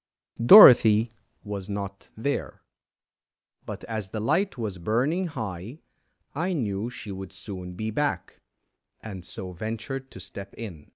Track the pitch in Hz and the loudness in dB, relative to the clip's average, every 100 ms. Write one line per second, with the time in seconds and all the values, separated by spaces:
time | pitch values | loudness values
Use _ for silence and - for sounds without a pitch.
0 | _ _ _ - 120 202 170 120 110 107 | _ _ _ -8 8 12 12 10 4 4
1 | 117 _ _ _ 101 101 95 101 98 _ | 0 _ _ _ -6 -6 -4 -4 -6 _
2 | - - 131 120 73 - _ _ _ _ | -20 -6 -2 -2 -6 -14 _ _ _ _
3 | _ _ _ _ _ _ - 101 - 110 | _ _ _ _ _ _ -10 -8 -4 -6
4 | 101 110 113 170 202 - 110 90 85 113 | -4 -4 0 0 -2 -4 -6 -4 -2 0
5 | 139 175 180 139 104 87 95 151 _ _ | 0 -2 -4 -4 -4 -6 -10 -12 _ _
6 | _ _ _ 147 180 170 107 98 117 - | _ _ _ -6 -4 -2 -2 -2 -4 -8
7 | 104 95 95 - - 95 90 90 110 113 | -8 -8 -8 -8 -6 -6 -8 -6 -4 -2
8 | 147 87 - - _ _ _ _ _ _ | -4 -4 -14 -20 _ _ _ _ _ _
9 | 113 95 85 - 95 87 110 113 - 135 | -10 -8 -8 -8 -8 -6 -6 -6 -6 -8
10 | 131 - - - 98 - 113 80 71 | -8 -12 -10 -10 -10 -10 -10 -10 -16